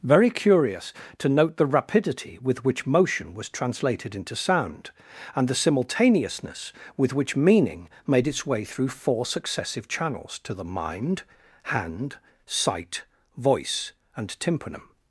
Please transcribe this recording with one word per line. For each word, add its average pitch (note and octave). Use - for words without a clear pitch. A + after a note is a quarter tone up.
Very F3+
curious C#3+
to D3
note D#3
the D#3
rapidity C#3
with B2+
which B2+
motion C3
was -
translated A#2+
into G2
sound; A#2+
and C3
the B2
simultaneousness D3+
with C3
which C#3+
meaning C#3
made B2+
its C#3+
way A2+
through C3
four A#2+
successive -
channels C3+
to -
the F#2
mind, F#2
hand, G#2
sight, -
voice, B2
and G#2+
tympanum. -